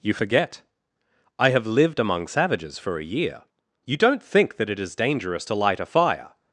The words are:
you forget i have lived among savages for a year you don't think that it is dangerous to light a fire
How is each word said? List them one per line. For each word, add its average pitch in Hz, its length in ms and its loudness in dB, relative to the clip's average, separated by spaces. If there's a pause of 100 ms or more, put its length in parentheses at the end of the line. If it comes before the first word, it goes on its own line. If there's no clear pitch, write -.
you 107 120 0
forget 117 480 0 (760)
i 131 140 4
have 127 160 2
lived 147 320 2
among 90 280 0
savages 117 520 -2
for 87 180 -6
a 78 60 -6
year 90 400 -6 (420)
you 131 120 -4
don't 254 240 4
think - 360 0
that 104 120 -2
it 101 100 -4
is 95 160 -6
dangerous 110 500 -2
to 110 100 -4
light 101 260 0
a 90 40 -4
fire 156 480 0 (200)